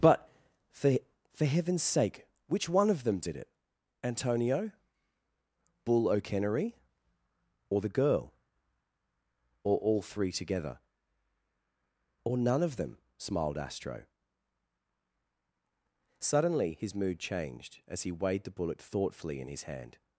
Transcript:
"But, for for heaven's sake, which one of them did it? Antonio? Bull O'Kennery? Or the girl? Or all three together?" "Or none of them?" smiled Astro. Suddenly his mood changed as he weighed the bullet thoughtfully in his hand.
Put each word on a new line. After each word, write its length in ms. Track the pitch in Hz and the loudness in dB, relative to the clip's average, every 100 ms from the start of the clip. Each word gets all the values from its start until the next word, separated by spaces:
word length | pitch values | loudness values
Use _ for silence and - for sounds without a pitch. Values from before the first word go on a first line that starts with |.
"But, 260 | 160 - - - _ _ _ | 8 6 0 -20 _ _ _
for 260 | - 143 131 - _ _ | 0 2 2 -2 _ _
for 160 | - | -2
heaven's 380 | 151 156 165 180 | 0 2 0 -2
sake, 420 | - 156 104 - - _ _ | 0 2 0 -2 -20 _ _
which 200 | 190 - | -2 2
one 220 | 180 208 | 2 4
of 140 | 170 | 2
them 160 | 120 95 | 0 -2
did 180 | 85 - | -4 -8
it? 120 | - _ _ _ _ _ | -14 _ _ _ _ _
Antonio? 680 | 123 117 131 120 120 143 220 - _ _ _ _ _ _ _ _ _ _ | -6 -2 0 0 2 0 -4 -12 _ _ _ _ _ _ _ _ _ _
Bull 240 | - 117 104 | 0 2 4
O'Kennery? 680 | 104 - 101 104 113 226 - _ _ _ _ _ _ _ _ _ | 0 0 -2 0 0 -4 -8 _ _ _ _ _ _ _ _ _
Or 120 | 101 | -2
the 140 | 104 | 0
girl? 380 | 113 143 92 - _ _ _ _ _ _ _ _ _ _ _ _ _ | 2 4 2 -2 _ _ _ _ _ _ _ _ _ _ _ _ _
Or 140 | 101 98 | 0 2
all 240 | 107 107 | 4 2
three 300 | - 107 95 | 0 -2 -2
together?" 480 | - 82 92 76 62 _ _ _ _ _ _ _ _ _ _ _ _ _ _ | -2 -2 -2 -2 -10 _ _ _ _ _ _ _ _ _ _ _ _ _ _
"Or 120 | 117 | -4
none 280 | 123 120 135 | 2 2 2
of 140 | 170 113 | 0 -2
them?" 200 | 71 55 _ _ | -8 -8 _ _
smiled 420 | - 90 76 73 | -4 -2 0 -2
Astro. 460 | 69 - - 57 - _ _ _ _ _ _ _ _ _ _ _ _ _ _ _ _ _ _ _ _ _ | -8 -8 -10 -12 -14 _ _ _ _ _ _ _ _ _ _ _ _ _ _ _ _ _ _ _ _ _
Suddenly 540 | - 147 170 165 90 80 | 0 2 2 2 0 -2
his 140 | 107 | -6
mood 260 | 98 98 85 | -2 -2 -2
changed 640 | - 92 76 60 - - - | -6 -6 -6 -10 -16 -20 -12
as 160 | 90 | -8
he 160 | - 85 | -6 -4
weighed 260 | 95 95 95 | -2 -2 -6
the 120 | 95 | -6
bullet 220 | 85 - | -6 -6
thoughtfully 600 | - 104 95 - 82 67 | -6 -2 -2 -4 -8 -8
in 80 | 65 | -8
his 160 | 71 | -12
hand. 360 | - 69 57 - _ | -10 -12 -12 -20 _